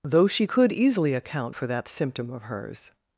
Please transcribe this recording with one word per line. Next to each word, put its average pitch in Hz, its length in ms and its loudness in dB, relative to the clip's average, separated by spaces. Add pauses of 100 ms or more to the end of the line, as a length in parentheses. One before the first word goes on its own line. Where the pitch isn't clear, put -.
Though 160 240 6
she 202 200 0
could 254 240 4
easily 208 420 2
account 123 420 -4
for - 140 -6
that 123 200 -4
symptom 127 440 -4
of 123 120 -12
hers. 107 480 -10 (260)